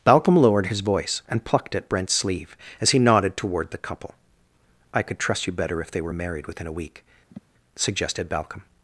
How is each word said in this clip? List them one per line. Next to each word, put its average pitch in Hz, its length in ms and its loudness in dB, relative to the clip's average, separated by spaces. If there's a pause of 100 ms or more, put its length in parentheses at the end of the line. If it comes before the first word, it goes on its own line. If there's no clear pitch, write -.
Balcom 156 320 6
lowered 104 320 6
his 104 120 -4
voice 95 500 -4
and 113 160 -4
plucked - 300 -2
at - 160 -6
Brent's 95 240 0
sleeve 90 420 -4 (240)
as 110 100 0
he 135 80 4
nodded 110 380 4
toward 87 340 -4
the - 140 -12
couple. - 300 -12 (800)
"I 113 80 0
could - 160 -8
trust - 280 -4
you 95 60 -4
better 85 300 -4
if - 80 -10
they 92 100 -6
were 82 140 -6
married 85 340 -6
within 82 220 -12
a 80 100 -8
week," 78 260 -12 (720)
suggested 92 540 -4
Balcom. 80 320 -6 (220)